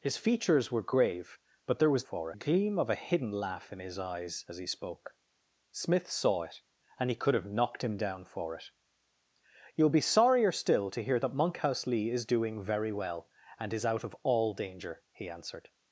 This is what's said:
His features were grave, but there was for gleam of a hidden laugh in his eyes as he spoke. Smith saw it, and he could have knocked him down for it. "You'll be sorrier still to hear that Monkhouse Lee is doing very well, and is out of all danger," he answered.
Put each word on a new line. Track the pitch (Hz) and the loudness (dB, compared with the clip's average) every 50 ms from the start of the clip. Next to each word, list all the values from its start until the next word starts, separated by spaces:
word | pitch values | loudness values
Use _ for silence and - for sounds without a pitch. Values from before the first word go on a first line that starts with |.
His | - 143 - | -2 -4 -4
features | - - 214 240 233 - - 165 139 120 - | 0 2 2 2 2 4 4 4 4 4 2
were | 123 113 | 0 -2
grave, | 95 - - 131 123 104 87 90 87 - - _ _ _ _ _ _ | 0 2 4 4 4 4 2 -4 -10 -12 -18 _ _ _ _ _ _
but | - 123 | -2 2
there | - 156 156 | 4 4 4
was | 143 127 | 4 2
for | - - - 87 82 82 | 0 -4 -6 -6 -6 -6
gleam | - 104 - 147 160 190 202 208 208 185 | -8 -6 0 2 2 2 2 0 0 0
of | 139 110 | 0 0
a | 107 | -2
hidden | - - - 175 165 135 107 | -4 0 -2 0 0 0 -2
laugh | 101 101 101 95 92 92 - - | -2 -2 -4 -4 -6 -8 -10 -14
in | - | -12
his | 95 92 92 90 95 | -10 -10 -8 -6 -6
eyes | 95 92 90 87 90 87 85 - - - | -6 -6 -6 -6 -6 -8 -8 -10 -12 -12
as | 85 | -12
he | 87 92 | -10 -8
spoke. | 87 - _ - 92 85 _ _ - _ _ _ _ _ _ _ _ _ _ _ _ | -8 -8 _ -8 -10 -10 _ _ -20 _ _ _ _ _ _ _ _ _ _ _ _
Smith | - - - - 170 180 180 - | -12 -6 0 2 2 2 0 -4
saw | - - - 120 98 87 | -8 0 2 2 2 2
it, | 82 - - - _ _ _ _ _ _ - - | -4 -8 -12 -20 _ _ _ _ _ _ -6 -4
and | 127 127 | -2 -2
he | 117 | -2
could | - - 143 131 | 0 2 2 2
have | 107 85 98 | 2 0 -2
knocked | 101 110 120 120 - - - | 0 0 0 0 0 -4 -4
him | 117 107 | -4 -2
down | 98 110 98 95 92 92 | -2 -4 -4 -4 -8 -12
for | - - 98 85 80 82 | -10 -8 -8 -6 -6 -8
it. | 82 - - _ _ _ _ _ _ _ _ _ _ _ _ _ _ _ _ _ - - - _ | -10 -12 -18 _ _ _ _ _ _ _ _ _ _ _ _ _ _ _ _ _ -20 -20 -10 _
"You'll | - 156 151 | 2 4 6
be | 135 156 | 6 4
sorrier | - - - 220 233 254 254 247 226 196 | 2 4 6 6 6 6 6 6 4 2
still | - - - 190 151 110 98 95 | 2 0 2 2 2 2 2 -2
to | - 120 104 | -4 -4 -2
hear | 123 131 117 | 0 0 2
that | 131 123 127 | 0 0 0
Monkhouse | 135 156 180 175 - - 143 131 - - | 0 0 0 0 0 -2 -2 -2 -2 -2
Lee | 127 123 110 104 113 | 0 0 0 0 0
is | 123 123 117 | -2 -4 0
doing | - 123 113 113 110 110 107 95 | 0 0 2 2 0 -4 -6 -4
very | 101 107 107 110 110 | -2 -2 -2 -2 -2
well, | 104 101 98 90 85 85 - _ _ _ - - - - | -4 -4 -4 -4 -6 -8 -10 _ _ _ -20 -20 -12 -10
and | 113 104 | -6 -4
is | 113 110 107 | -4 -2 0
out | 117 113 110 - | 0 -2 -2 -4
of | 104 - - _ | -8 -12 -4 _
all | 135 123 117 113 110 101 | 0 2 2 2 0 -2
danger," | - 104 95 92 92 92 87 82 - _ _ | -4 -6 -8 -8 -10 -10 -10 -10 -10 _ _
he | _ - 107 87 | _ -12 -10 -10
answered. | 85 85 82 - - 85 _ - _ _ _ _ | -10 -10 -12 -12 -14 -14 _ -20 _ _ _ _